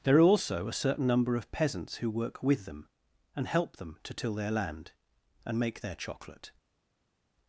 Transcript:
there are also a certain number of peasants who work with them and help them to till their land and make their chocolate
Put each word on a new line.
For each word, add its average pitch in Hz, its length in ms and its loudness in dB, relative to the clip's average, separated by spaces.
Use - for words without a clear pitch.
there 135 140 6
are 165 100 10
also 104 400 2
a 117 60 -6
certain 135 320 0
number 123 300 4
of 117 160 -6
peasants 139 460 -4
who 117 120 -2
work 113 320 -4
with 135 240 2
them 76 220 -12
and 143 120 -2
help 170 300 -2
them 82 240 -12
to - 140 -12
till 113 180 -4
their 104 160 -2
land 85 440 -4
and 113 140 -2
make 117 220 -2
their 92 140 -8
chocolate - 560 -12